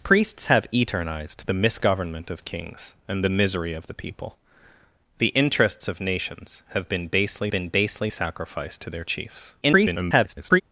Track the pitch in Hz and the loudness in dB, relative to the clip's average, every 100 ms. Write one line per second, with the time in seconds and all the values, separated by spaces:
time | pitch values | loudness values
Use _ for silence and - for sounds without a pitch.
0 | - 196 220 - - 123 - 120 120 92 | 4 4 4 -4 4 4 6 -2 0 -2
1 | 82 78 78 - - 95 110 - 104 95 | -4 -6 -8 -8 -2 2 2 4 2 2
2 | 85 80 85 85 - 85 82 - - _ | -2 -6 -10 -12 -8 -10 -10 -14 -18 _
3 | - 98 95 95 98 92 82 80 - - | -6 0 0 2 2 0 -4 -6 -10 -12
4 | 85 - - _ _ _ - _ _ _ | -12 -12 -14 _ _ _ -20 _ _ _
5 | _ _ 117 135 143 - 107 - - 90 | _ _ 2 4 2 4 2 2 -8 -4
6 | 95 92 - - - - _ 101 90 92 | -2 -2 -4 -10 -14 -16 _ -6 -2 -4
7 | 87 95 101 - 104 98 87 98 104 - | 0 0 2 -2 -2 -2 0 0 0 -2
8 | 107 - 85 - 82 - 76 - - 85 | -4 -2 -6 -4 -8 -6 -8 -10 -10 -8
9 | 82 - - - - - 143 190 202 87 | -6 -8 -8 -12 -16 -2 4 4 4 0
10 | 90 139 104 - - 180 _ | 4 4 4 -4 2 2 _